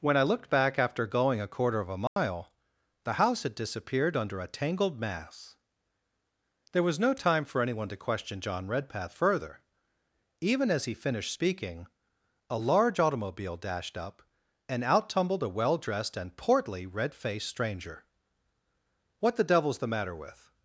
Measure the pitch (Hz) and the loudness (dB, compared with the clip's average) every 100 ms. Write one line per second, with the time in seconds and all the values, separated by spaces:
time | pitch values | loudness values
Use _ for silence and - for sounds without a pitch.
0 | 147 139 139 240 - 139 135 139 123 - | 4 4 4 0 2 2 4 2 0 0
1 | 110 123 131 117 101 - 123 110 92 95 | 0 2 2 2 -4 0 0 0 -4 -4
2 | 113 202 123 87 - _ _ _ _ _ | -4 -2 -2 -4 -10 _ _ _ _ _
3 | - 110 220 233 135 - 110 113 - 131 | -6 2 2 2 -4 -4 -6 -6 -4 0
4 | 160 143 107 98 90 - 147 185 196 127 | 0 0 -2 -6 -8 -4 -4 0 -2 -2
5 | 110 85 76 - - - _ _ _ _ | -6 -6 -10 -18 -20 -20 _ _ _ _
6 | _ _ _ _ _ _ _ 180 175 156 | _ _ _ _ _ _ _ 2 2 2
7 | 240 269 180 160 143 131 120 110 104 104 | 0 2 2 2 2 0 0 0 -6 -6
8 | - 110 - 101 104 92 95 127 139 104 | -2 -2 -2 -6 -4 -4 -2 -4 -4 -8
9 | 87 - 180 180 78 - _ _ _ _ | -8 0 2 2 -4 -16 _ _ _ _
10 | _ _ _ _ 180 262 262 156 - 107 | _ _ _ _ 0 2 2 0 0 -4
11 | 143 117 - - 175 185 92 82 87 _ | -2 -2 -4 -2 -2 -2 -8 -10 -14 _
12 | _ _ _ _ _ 117 113 180 240 185 | _ _ _ _ _ -2 4 4 4 4
13 | 156 131 101 90 95 85 101 87 - 90 | 2 2 -4 -6 -6 -6 -4 -4 -6 -10
14 | 90 _ _ _ _ _ - 123 123 190 | -10 _ _ _ _ _ -6 -2 4 2
15 | 214 190 185 190 117 95 120 165 117 104 | 4 0 0 0 -2 0 2 2 0 -4
16 | 107 - 90 - - 262 254 92 92 98 | -4 -6 -8 -4 2 2 2 -8 -6 -4
17 | 135 - 117 104 - - 113 95 85 80 | -4 -4 -6 -4 -6 -2 -4 -2 -10 -14
18 | _ _ _ _ _ _ _ _ _ _ | _ _ _ _ _ _ _ _ _ _
19 | _ _ 226 233 170 175 151 123 120 110 | _ _ 0 2 4 6 4 -2 -2 -2
20 | 95 82 71 - - _ | -4 -6 -12 -16 -20 _